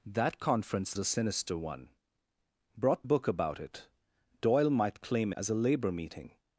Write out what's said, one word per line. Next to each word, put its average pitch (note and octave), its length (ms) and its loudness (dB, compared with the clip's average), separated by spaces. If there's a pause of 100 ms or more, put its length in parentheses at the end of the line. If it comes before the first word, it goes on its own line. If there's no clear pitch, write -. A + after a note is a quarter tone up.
That A2+ 340 -2
conference G#2+ 580 0
a G2 80 -4
sinister G2+ 540 -2
one. C#2 320 -8 (840)
Brought B2+ 300 2
book C3 260 2
about E2 320 -2
it, - 260 -14 (540)
Doyle C#3+ 300 4
might G#2+ 320 0
claim A2+ 300 0
as G2+ 160 -6
a A2 60 2
labor A#2 360 2
meeting. E2 420 -8 (240)